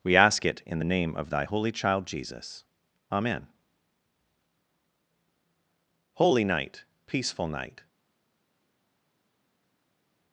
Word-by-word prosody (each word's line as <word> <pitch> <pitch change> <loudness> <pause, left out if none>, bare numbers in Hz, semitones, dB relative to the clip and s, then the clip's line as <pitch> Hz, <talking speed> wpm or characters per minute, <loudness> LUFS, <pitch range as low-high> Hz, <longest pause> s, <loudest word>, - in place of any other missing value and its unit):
We 90 0 +4
ask 105 +2 +8
it - - -1
in 85 - -5
the 80 - -3
name 85 -3 0
of - - -6
Thy 70 -1 -1
Holy 105 +7 -2
Child 95 -4 0
Jesus. - - -10 0.5
Amen. 110 +4 -2 2.7
"Holy 160 -10 +5
night! 85 -9 -2 0.2
peaceful 85 - -2
night! 70 -4 -9
95 Hz, 95 wpm, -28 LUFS, 80-105 Hz, 2.7 s, ask